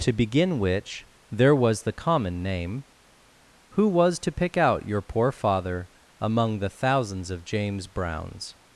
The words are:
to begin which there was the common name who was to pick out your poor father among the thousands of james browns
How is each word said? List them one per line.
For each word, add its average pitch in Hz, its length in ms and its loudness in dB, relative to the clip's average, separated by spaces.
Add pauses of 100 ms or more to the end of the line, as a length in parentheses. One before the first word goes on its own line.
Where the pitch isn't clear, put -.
to 127 100 2
begin 127 460 2
which 98 480 -2 (260)
there 123 220 6
was 117 300 4
the 110 80 -2
common 101 500 -2
name 95 440 -4 (840)
who 208 180 2
was 175 340 2
to 170 100 -2
pick 175 260 -2
out 131 300 2
your 104 160 -2
poor 117 280 0
father 90 580 -2 (300)
among 110 380 0
the 98 140 -4
thousands 104 580 -2
of 87 160 -8
james 101 400 -4
browns 85 720 -8 (200)